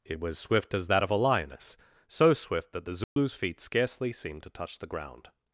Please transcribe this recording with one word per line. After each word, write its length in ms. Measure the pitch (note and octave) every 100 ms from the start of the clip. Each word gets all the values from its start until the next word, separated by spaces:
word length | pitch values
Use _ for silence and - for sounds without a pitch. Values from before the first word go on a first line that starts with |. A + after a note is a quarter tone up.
It 160 | - D#2+
was 200 | E2+ D#2+
swift 340 | - A2 -
as 140 | G2+ F2
that 160 | G2
of 100 | F#2+
a 40 | G#2
lioness, 600 | C3 A#2 C#2+ C#2 - - _ _ _
so 260 | - D#3+
swift 380 | D3+ - E2+ -
that 140 | F2+ F2
the 80 |
Zulu's 400 | F2+ A#2 C#3+ C#3
feet 260 | - F#2 D#2+
scarcely 520 | - A#2 B2 - B2
seemed 320 | - D#2+ D2+
to 60 | -
touch 280 | - E2+ -
the 100 | D2+
ground. 420 | E2 C#2+ A#1+ - _ _